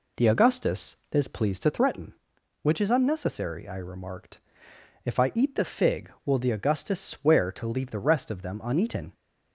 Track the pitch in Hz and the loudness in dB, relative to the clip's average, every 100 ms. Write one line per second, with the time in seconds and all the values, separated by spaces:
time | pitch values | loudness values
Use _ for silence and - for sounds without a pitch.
0 | _ - 117 113 240 - 90 90 - - | _ 2 4 6 4 4 -2 -2 -6 -12
1 | _ 147 139 - 104 95 151 - 254 - | _ -2 -2 -2 -2 2 0 2 0 0
2 | 82 - _ _ _ _ 147 165 202 254 | -12 -16 _ _ _ _ -2 0 0 2
3 | 254 311 131 - 90 82 98 95 90 92 | 2 0 -2 -2 -4 -6 -8 -8 -8 -8
4 | 92 92 - - _ _ - - - _ | -8 -10 -14 -20 _ _ -20 -20 -20 _
5 | - 123 131 226 269 - 190 - 170 82 | -2 2 2 2 0 0 -4 2 0 0
6 | 95 - - 131 123 107 139 147 - 190 | -8 -8 -2 0 2 0 0 -2 -2 -4
7 | - - 147 151 92 - 113 120 131 107 | -4 0 4 4 4 -2 -4 -4 -4 -2
8 | 117 156 - 95 90 101 104 139 233 90 | 0 0 0 -6 -6 -6 -2 0 0 -4
9 | 80 _ _ _ _ | -8 _ _ _ _